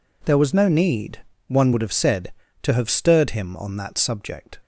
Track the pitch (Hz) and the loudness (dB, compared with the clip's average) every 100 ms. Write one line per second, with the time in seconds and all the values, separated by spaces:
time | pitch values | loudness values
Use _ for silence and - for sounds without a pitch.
0 | _ _ - 143 143 190 202 156 185 113 | _ _ 0 2 4 2 4 2 2 -2
1 | 107 - - _ _ 131 131 117 107 - | -6 -14 -20 _ _ 2 4 2 -2 -2
2 | 151 98 90 - _ _ - 123 113 - | 0 -2 -6 -18 _ _ -2 -2 -2 0
3 | 170 165 151 110 90 90 101 98 98 - | 4 4 2 -2 -6 -8 -8 -8 -8 -4
4 | - 110 - 85 _ - | -4 -4 -8 -14 _ -20